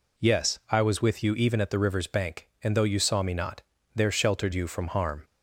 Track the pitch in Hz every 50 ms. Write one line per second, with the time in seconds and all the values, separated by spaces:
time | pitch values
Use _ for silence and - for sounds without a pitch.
0 | _ _ _ _ 110 113 110 85 - - - - _ - - 110 110 110 101 -
1 | 117 113 104 - - 104 107 107 120 117 117 107 101 - - 101 101 101 92 95
2 | 82 - - 101 95 85 - - - _ _ _ - 110 107 110 107 104 101 101
3 | - - 110 101 95 95 90 85 82 - - - _ _ _ _ _ _ _ 113
4 | 107 104 - - - 110 101 - - 98 87 90 87 82 - - 90 82 - 101
5 | 90 80 73 76 - _ _ _